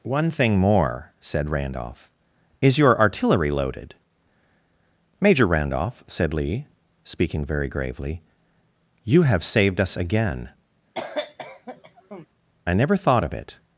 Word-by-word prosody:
"One 150 +8 -1
thing 130 -10 +2
more," 95 -9 +1
said 75 0 -4
Randolph. 65 -5 -7 0.5
"Is 135 +1 +4
your 130 -7 +6
artillery 110 - +2
loaded?" 70 -3 -5 1.3
"Major 195 -11 +5
Randolph," 75 -7 -2
said - - -2
Lee, 80 - -4 0.4
speaking 75 -2 -3
very 75 -1 -3
gravely, 70 +5 -7 0.8
"you 175 +4 +5
have 135 -7 +2
saved 100 -3 +3
us 100 -2 +1
again. 90 - -3 2.2
I 85 - +1
never 205 - +3
thought 135 - +2
of - - -8
it." - - -12
95 Hz, 115 wpm, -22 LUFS, -, 2.2 s, your